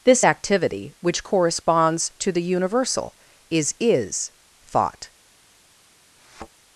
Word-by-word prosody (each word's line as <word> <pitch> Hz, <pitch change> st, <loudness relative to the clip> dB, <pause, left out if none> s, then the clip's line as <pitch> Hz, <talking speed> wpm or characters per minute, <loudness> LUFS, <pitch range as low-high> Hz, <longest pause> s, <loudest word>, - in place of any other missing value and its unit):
This 255 Hz, 0 st, +7 dB
activity, 150 Hz, -, +1 dB
which 175 Hz, -1 st, -1 dB
corresponds 165 Hz, -3 st, +2 dB
to 195 Hz, -, 0 dB
the 175 Hz, -2 st, -2 dB
universal, 185 Hz, +8 st, -1 dB, 0.3 s
is 160 Hz, -3 st, +1 dB
is 230 Hz, -, 0 dB, 0.3 s
thought. -, -, -3 dB
175 Hz, 90 wpm, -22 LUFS, 165-200 Hz, 0.3 s, This